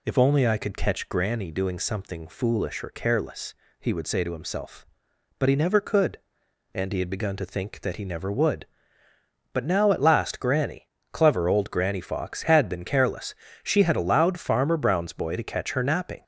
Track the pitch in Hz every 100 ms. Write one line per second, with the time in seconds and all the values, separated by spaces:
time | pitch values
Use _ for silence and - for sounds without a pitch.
0 | - 127 131 143 120 107 - - - 92
1 | - 92 95 117 90 80 95 90 - 107
2 | - 82 80 - 117 113 78 - - -
3 | 120 117 65 - - - _ _ 123 87
4 | 78 101 85 82 80 78 69 - _ _
5 | _ _ _ _ 135 139 165 208 - 202
6 | 175 - _ _ _ _ _ - 95 92
7 | 90 92 104 98 95 - 98 - 101 85
8 | 98 82 95 104 156 87 - _ _ _
9 | _ _ _ _ _ 127 127 190 208 190
10 | 151 135 90 - 123 151 113 - _ _
11 | _ - 160 107 87 104 101 90 95 101
12 | - 73 - - - 160 104 87 87 139
13 | 127 - - - - - - 208 170 113
14 | 87 120 170 175 - 117 147 165 123 90
15 | 85 - 82 92 - - - 131 127 165
16 | - -